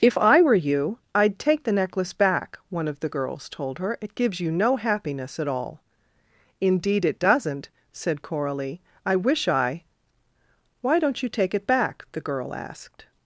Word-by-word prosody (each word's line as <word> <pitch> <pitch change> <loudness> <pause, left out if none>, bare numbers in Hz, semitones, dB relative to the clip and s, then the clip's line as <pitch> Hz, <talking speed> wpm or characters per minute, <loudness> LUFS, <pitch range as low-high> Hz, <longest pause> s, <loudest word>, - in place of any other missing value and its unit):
"If 240 0 +6
I 290 +11 +8
were 285 -10 +7
you, 145 +3 0 0.2
I'd 205 0 +4
take 305 +4 +2
the 225 - 0
necklace 185 -2 0
back," 195 -3 +1
one 165 -3 -3
of 145 -1 -6
the 155 - -2
girls 135 -1 -5
told 135 -2 -7
her. 190 +6 -4
"It 210 -1 -10
gives 235 -7 -1
you 170 -2 -2
no 220 +10 +3
happiness 160 - -3
at 155 - -2
all." 130 -3 -5 0.8
"Indeed 190 +1 +2
it - - 0
doesn't," 180 - +2 0.2
said 155 -4 -4
Coralie, 140 0 -5 0.2
"I 190 - +2
wish 275 +11 +1
I" 135 +5 +1 1.0
"Why 280 +6 +3
don't 290 -7 0
you 250 - -2
take 195 -4 -1
it 200 -1 -2
back?" 255 -3 +1
the 160 - -6
girl 135 -5 -5
asked. - - -12
185 Hz, 175 wpm, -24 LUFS, 145-220 Hz, 1.0 s, I